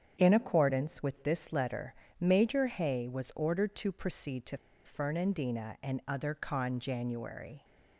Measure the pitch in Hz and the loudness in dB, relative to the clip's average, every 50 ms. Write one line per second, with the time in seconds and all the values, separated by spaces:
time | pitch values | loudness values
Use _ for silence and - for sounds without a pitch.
0 | _ _ _ - 180 180 202 226 240 - - 165 143 139 131 131 139 156 - - | _ _ _ 6 6 8 8 6 4 4 4 6 6 6 4 2 0 -2 -6 -4
1 | - 139 - - - 147 165 - - - - 147 127 123 - 107 98 120 - - | -4 -4 -4 -2 -2 -2 0 0 -2 -2 0 -2 0 0 -4 -6 -8 -10 -14 -18
2 | - - _ - 175 180 185 196 226 226 - 277 269 247 - - 175 143 131 123 | -20 -20 _ -2 2 4 6 6 6 4 4 0 0 0 0 -2 0 0 0 0
3 | 120 123 127 131 127 - - - 151 156 170 180 208 214 - - - 202 180 _ | -2 -4 -4 -6 -6 -6 -6 -2 0 0 2 0 0 -2 -2 -4 -4 -4 -4 _
4 | - 185 - - - 143 131 127 - - 139 - _ _ _ _ _ - - - | -6 -6 -4 -4 -6 -6 -6 -6 -6 -8 -10 -10 _ _ _ _ _ -16 -6 -4
5 | 143 143 156 170 180 196 190 165 135 123 117 113 110 110 - - - 135 131 131 | -4 -2 0 0 0 0 0 0 -2 -2 -2 -4 -6 -8 -10 -8 -6 -4 -4 -4
6 | _ - 139 135 147 147 151 _ - - 151 135 127 127 127 123 - 139 127 120 | _ -6 -6 -4 -4 -6 -6 _ -6 -4 -2 -2 -2 -2 -2 -4 -4 -4 -4 -4
7 | 120 123 120 117 117 110 - - 87 82 - 143 _ _ _ _ _ _ _ | -4 -4 -4 -6 -6 -8 -10 -12 -12 -14 -16 -18 _ _ _ _ _ _ _